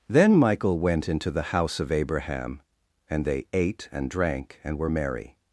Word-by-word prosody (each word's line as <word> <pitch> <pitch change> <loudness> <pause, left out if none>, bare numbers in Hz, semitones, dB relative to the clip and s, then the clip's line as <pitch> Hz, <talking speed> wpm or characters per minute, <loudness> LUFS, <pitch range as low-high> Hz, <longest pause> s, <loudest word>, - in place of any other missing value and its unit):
Then 195 +9 +8
Michael 105 - +4
went 85 -2 +1
into 80 -3 -2
the - - -1
house - - 0
of - - -3
Abraham, 65 -2 -3 0.5
and 75 -1 -2
they 65 - -2
ate 95 +2 -1
and 70 -1 -5
drank 65 +1 -3
and 75 +1 -5
were 80 +1 -2
merry. 75 -5 -3
80 Hz, 175 wpm, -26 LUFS, 70-90 Hz, 0.5 s, Then